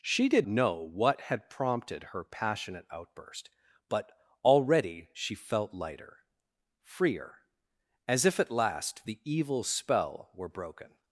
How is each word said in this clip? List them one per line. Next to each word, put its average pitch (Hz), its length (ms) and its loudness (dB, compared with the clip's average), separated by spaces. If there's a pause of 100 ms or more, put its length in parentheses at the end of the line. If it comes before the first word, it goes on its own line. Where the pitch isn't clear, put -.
She - 280 2
did 233 180 4
know 107 280 2
what 90 440 0
had - 300 -6
prompted 120 560 -4
her 90 180 -10
passionate 104 680 -6
outburst, - 580 -16 (400)
but 107 240 -2 (320)
already 127 720 4
she - 200 -8
felt 107 380 -4
lighter, 82 460 -10 (640)
freer, 98 560 -2 (680)
as 127 200 2
if 185 120 4
at 175 120 0
last 110 560 -2
the 110 180 -8
evil 143 380 -2
spell - 720 -2
were 92 140 -10
broken. 85 500 -12 (120)